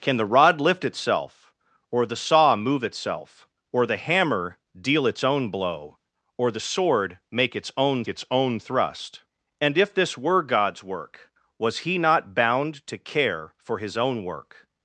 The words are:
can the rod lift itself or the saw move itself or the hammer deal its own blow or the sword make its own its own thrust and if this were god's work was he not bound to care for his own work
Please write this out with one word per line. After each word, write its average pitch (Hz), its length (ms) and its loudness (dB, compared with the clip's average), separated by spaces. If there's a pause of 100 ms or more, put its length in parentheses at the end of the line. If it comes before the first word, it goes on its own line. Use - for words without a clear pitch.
can 131 160 0
the 110 80 0
rod 147 340 6
lift 175 240 2
itself - 680 -4 (380)
or 120 160 0
the 117 80 -6
saw 151 400 4
move 120 280 -2
itself - 640 -8 (240)
or 123 140 2
the 110 120 -2
hammer 123 600 -2 (220)
deal 135 260 0
its 110 180 0
own 135 280 0
blow 87 460 -6 (400)
or 123 120 0
the 110 100 -6
sword 110 600 -2 (100)
make 123 260 -2
its 101 220 -8
own 135 300 0
its - 240 -8
own 127 280 0
thrust - 640 -4 (400)
and 147 160 0
if 196 180 2
this 185 220 0
were 170 260 0
god's 107 400 0
work 92 480 -12 (280)
was 110 220 -2
he 180 180 -4
not 160 360 2
bound 131 540 0
to 110 100 -10
care 87 600 -4
for 110 220 -6
his 104 180 -6
own 120 260 -2
work - 420 -12 (200)